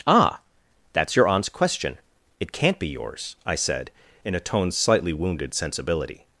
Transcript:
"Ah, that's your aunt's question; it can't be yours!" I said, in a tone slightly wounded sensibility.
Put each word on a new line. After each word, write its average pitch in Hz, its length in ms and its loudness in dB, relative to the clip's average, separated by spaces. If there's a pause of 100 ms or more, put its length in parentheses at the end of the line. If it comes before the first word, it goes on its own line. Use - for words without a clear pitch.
"Ah, 196 320 4 (540)
that's - 220 0
your 120 120 8
aunt's 98 220 2
question; - 500 -2 (400)
it 98 120 -6
can't 185 280 0
be - 80 -4
yours!" 60 480 -10 (100)
I 82 100 -2
said, - 360 -4 (320)
in 98 120 -4
a 87 40 -2
tone 92 320 0
slightly 87 420 2
wounded 76 400 -4
sensibility. 80 720 -4 (160)